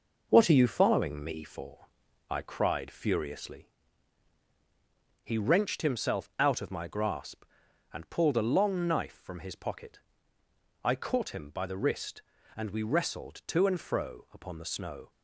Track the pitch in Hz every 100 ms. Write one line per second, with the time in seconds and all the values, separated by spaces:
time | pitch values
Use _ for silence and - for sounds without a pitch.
0 | _ _ _ 226 214 139 123 - 208 185
1 | 82 73 73 80 76 - 69 - - _
2 | _ _ _ 73 - - 101 76 67 -
3 | 107 90 73 71 - 71 - _ _ _
4 | _ _ _ _ _ _ _ _ _ _
5 | _ _ - 113 107 180 202 - 156 123
6 | - 104 - - 143 131 98 92 85 104
7 | 107 76 - - - _ _ _ _ 87
8 | 80 - 160 117 110 156 208 185 175 147
9 | 76 - - 90 95 - - - - -
10 | _ _ _ _ _ _ _ _ 123 131
11 | - 254 - 95 73 90 92 95 135 -
12 | - - _ _ _ - 110 104 107 160
13 | - 85 67 - - 165 190 180 - 113
14 | 69 62 - - 92 82 82 - 87 71
15 | 65 _